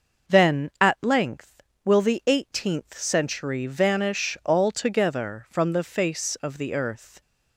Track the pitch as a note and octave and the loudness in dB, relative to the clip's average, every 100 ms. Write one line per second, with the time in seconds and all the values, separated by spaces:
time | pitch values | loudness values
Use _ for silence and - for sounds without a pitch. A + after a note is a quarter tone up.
0 | _ _ _ F#3+ F3 C#3+ D3 _ G3 - | _ _ _ 6 6 2 -4 _ 2 2
1 | A3 C4+ D3 A2 - _ _ _ F#3+ G3+ | 0 0 0 -6 -18 _ _ _ 2 2
2 | G3+ A#3 - C#4 - - G3+ D#3 - - | 2 0 0 0 -2 -6 -4 -4 -6 -10
3 | - E3+ D3 - C#3+ C3 B2+ C3+ G3 G3+ | -2 -2 -2 -6 -6 -6 -6 0 0 0
4 | G3+ G3+ - - - E3+ G3+ - B3 G#3 | -2 -4 -6 -6 0 2 2 -2 -2 0
5 | F#3+ C3+ G#2+ A2 - - E3+ F3 E3+ - | 0 -2 -6 -10 -8 -2 0 0 -4 -2
6 | F3 D#3 - - D3 C#3+ C#3 C#3+ B2 A2 | -2 -2 -8 -6 -8 -8 -6 -4 -4 -8
7 | - - _ _ _ | -18 -20 _ _ _